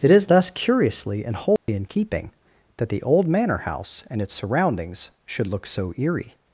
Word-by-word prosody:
It 140 - +5
is 200 +1 +9
thus 185 0 +6
curiously 185 - +1
and 115 -1 -5
wholly 180 - 0
in 100 0 -5
keeping 210 - -4 0.5
that - - -2
the - - -4
old 195 - +4
manor 210 +8 +1
house - - -3
and 105 - -4
its 100 0 -4
surroundings 85 +1 -1
should - - -3
look - - -6
so 90 -4 -3
eerie. 155 +5 -3
160 Hz, 185 wpm, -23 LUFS, -, 0.5 s, is